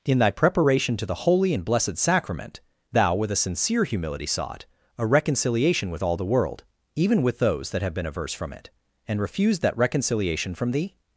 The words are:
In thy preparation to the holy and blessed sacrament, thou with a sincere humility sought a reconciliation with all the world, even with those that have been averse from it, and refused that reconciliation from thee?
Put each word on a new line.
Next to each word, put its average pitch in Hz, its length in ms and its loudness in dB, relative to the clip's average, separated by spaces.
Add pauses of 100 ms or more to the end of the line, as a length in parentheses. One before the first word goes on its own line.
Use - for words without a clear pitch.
In 131 120 2
thy 110 140 6
preparation 135 640 2
to 107 80 -4
the 95 80 -4
holy 180 400 2
and 95 140 -2
blessed 107 320 0
sacrament, 107 640 -2 (320)
thou 98 200 4
with 104 160 -2
a 104 60 -2
sincere 208 480 0
humility 78 420 -4
sought - 380 -6 (340)
a 117 80 0
reconciliation 127 840 2
with 82 120 -4
all 87 140 2
the 92 80 -4
world, 95 400 0 (320)
even 190 260 2
with 123 160 0
those 80 320 0
that 92 120 -2
have 90 120 -2
been 85 120 -4
averse 76 280 -6
from 80 180 -8
it, - 180 -18 (360)
and 104 140 -2
refused 196 420 0
that - 140 0
reconciliation 107 800 0
from 120 180 -2
thee? 156 240 -4 (200)